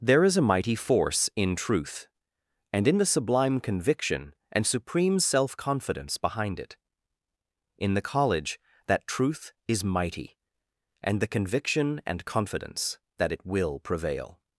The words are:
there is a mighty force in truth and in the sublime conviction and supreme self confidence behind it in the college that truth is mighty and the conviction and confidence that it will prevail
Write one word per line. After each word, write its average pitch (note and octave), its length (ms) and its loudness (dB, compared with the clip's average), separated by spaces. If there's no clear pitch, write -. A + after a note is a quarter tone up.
there C3 200 6
is F#3 120 4
a F#3+ 60 4
mighty G2+ 320 4
force F#2+ 640 2
in F#2 200 2
truth - 520 -2
and G2+ 140 2
in F3 100 4
the G3+ 80 2
sublime C3 540 2
conviction F2 760 -2
and G#2+ 140 0
supreme F3+ 540 0
self C3+ 360 0
confidence B2+ 640 -4
behind G2+ 420 -2
it B1+ 200 -14
in G2 160 0
the G2 80 2
college G#2 580 0
that - 200 0
truth - 460 -2
is G#2 160 0
mighty F2+ 540 -4
and G2+ 180 0
the A2 60 0
conviction B2 800 -2
and F2+ 180 -6
confidence - 720 -4
that E2 120 0
it D#2+ 140 -6
will F2 340 -2
prevail D#2 600 -4